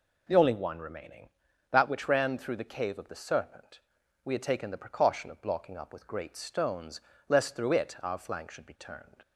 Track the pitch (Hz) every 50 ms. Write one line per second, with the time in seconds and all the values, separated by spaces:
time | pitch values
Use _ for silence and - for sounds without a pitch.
0 | _ _ _ _ _ - 180 180 160 135 113 101 95 85 80 82 80 78 80 76
1 | - - - - - - _ _ _ _ _ _ _ _ - 131 135 135 143 -
2 | - - 139 135 135 135 131 120 - - 120 104 110 - - - 123 101 98 -
3 | - - 82 - - - 165 131 - - - - _ _ - - _ _ _ _
4 | _ _ _ _ _ 139 131 117 - - 131 113 - 101 95 - - - - -
5 | 151 113 - - - - 78 _ - 107 87 82 - - 95 85 76 _ - 90
6 | - - 107 101 85 78 - - - - _ 180 165 127 95 87 82 78 78 -
7 | _ _ _ _ _ _ 147 139 135 - - - 117 123 131 110 76 - - -
8 | - 90 90 92 - - 104 85 80 - - - 80 - 80 _ - - 85 -
9 | - - - - - _ _